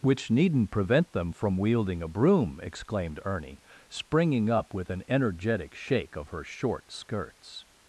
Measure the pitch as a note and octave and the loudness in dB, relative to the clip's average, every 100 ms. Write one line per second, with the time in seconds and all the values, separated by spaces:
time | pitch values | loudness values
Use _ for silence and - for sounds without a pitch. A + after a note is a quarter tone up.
0 | C3 C3 - A#2 F#3 C#3+ G#2 G#2+ F#2+ C3 | 4 2 2 4 4 4 2 0 2 2
1 | F3 G2 E2+ - G#2 F#2 G#2 A#2 F#2+ E2+ | 2 -2 -4 -2 0 2 2 2 2 -2
2 | E2 E2+ D3 G3 F#2+ C2+ F#2 - - G#2 | -4 2 4 4 2 -4 -12 -12 -6 -4
3 | E2+ D2+ G2 F#2+ C#2 C2+ _ - - - | -4 -6 -4 -4 -6 -16 _ -20 -16 -14
4 | - D#3 E3+ B2+ G#2+ A2+ - G2 F2+ F#2 | 0 2 4 2 2 2 0 -6 -4 -8
5 | - C3 B2 E2 G#2 A2 C#2+ - - A#2+ | -2 0 0 -2 -2 -2 -4 -12 -2 -2
6 | - - D2+ D#2+ D2 - B2+ F2 _ - | -2 -10 -10 -10 -12 -6 -4 -4 _ -16
7 | - G#2 - _ - - - _ | -8 -6 -6 _ -20 -18 -20 _